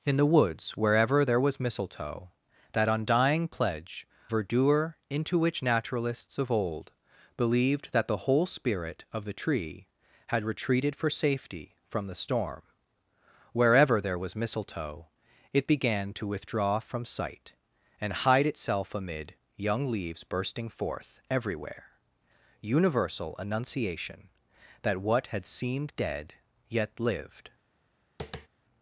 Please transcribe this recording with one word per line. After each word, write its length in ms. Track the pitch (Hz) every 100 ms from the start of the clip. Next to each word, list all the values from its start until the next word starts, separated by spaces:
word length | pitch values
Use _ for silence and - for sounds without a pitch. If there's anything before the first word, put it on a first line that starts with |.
In 140 | - 135
the 80 |
woods 460 | 147 160 98 78 -
wherever 520 | - 107 107 113 143
there 160 | 135 120
was 200 | 143 135
mistletoe 720 | 127 - 98 - 73 80 90 _ _ _ _
that 160 | 113 107
undying 580 | 110 110 120 131 160 170
pledge 600 | - 110 80 85 - - _ -
verdure 680 | 110 101 120 135 147 160 - _
into 260 | 143 160 175
which 240 | 165 -
naturalists 760 | 127 117 - 123 120 120 - -
of 120 | 127
old 400 | 113 92 78 - _ _ _ _ -
believed 560 | 117 120 127 139 -
that 140 | 117 -
the 180 | 104
whole 220 | - 139 175
spirit 580 | - 127 95 82 - -
of 120 | 110
the 100 | 101
tree 520 | - - 131 80 87 - _ _ _ -
had 160 | 117
retreated 500 | 110 107 - 127 143
for 160 | 147 156
safety 640 | - 147 135 - 87 73 _
from 220 | _ 110 98
the 80 |
storm 480 | 90 - 127 87 65 _ _ _ _ _ _ _ _ _
wherever 480 | 117 120 123 143 110
there 160 | 98 90
was 180 | 92
mistletoe, 760 | 107 117 113 101 - 78 76 82 _ _ _ _
it 140 | 143 135
began 440 | 147 123 104 101
to 120 | - 104
withdraw 520 | 101 - 113 101 104
from 260 | - 120
sight 480 | 120 - 76 76 - _ _ _ _ _
and 240 | 104 92
hide 220 | 131 131 147
itself 480 | - - 101 95
amid 400 | 101 92 78 78 - _ -
young 340 | 101 110 139
leaves 320 | 110 85 80
bursting 480 | - 92 95 - 113
forth 500 | - 90 67 - _ _
everywhere 540 | 131 110 78 76 - - _ _ _ _ _ _ _
universal 760 | 104 139 185 131 87 - 82 -
annunciation 880 | 101 107 120 139 104 82 - - - _ _ _ - -
that 180 | 113 95
what 240 | 101 120 -
had 160 | 104
seemed 480 | - - 123 131 147 -
dead 380 | 92 73 76 - _ _ _
yet 320 | 113 107 -
lived. 500 | 117 87 - - - _ _ _ _ _ _ _ - - - _ _ _